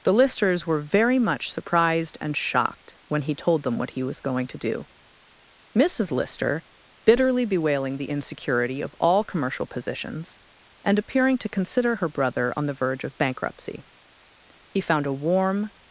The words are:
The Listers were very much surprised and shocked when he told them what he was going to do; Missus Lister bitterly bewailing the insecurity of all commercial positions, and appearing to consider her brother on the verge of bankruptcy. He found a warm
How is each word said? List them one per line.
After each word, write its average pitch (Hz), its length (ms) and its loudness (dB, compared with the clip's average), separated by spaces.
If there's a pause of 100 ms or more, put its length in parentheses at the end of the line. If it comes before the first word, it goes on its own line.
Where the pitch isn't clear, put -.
The 190 100 4
Listers 202 520 4
were 156 160 0
very 220 380 2
much 175 320 0
surprised 165 680 0
and 151 160 -4
shocked - 640 -2 (100)
when 151 160 -2
he 147 120 -2
told 160 260 2
them 120 160 -2
what 123 140 -4
he 127 100 -6
was 131 180 -4
going 127 280 -2
to - 100 -12
do; 135 300 -4 (880)
Missus 240 360 2
Lister 127 520 -2 (420)
bitterly 247 400 6
bewailing 147 520 0
the 139 120 -6
insecurity 135 720 -2
of 156 180 -8
all 185 240 4
commercial - 440 -4
positions, - 720 -8 (440)
and 202 140 2
appearing 262 400 2
to 214 120 -6
consider 233 480 0
her 165 120 -2
brother 127 480 0
on 147 80 -2
the 143 80 -2
verge 131 300 -2
of - 160 -10
bankruptcy. - 640 -4 (840)
He 196 120 -2
found 151 240 0
a 143 80 -2
warm 190 560 0 (220)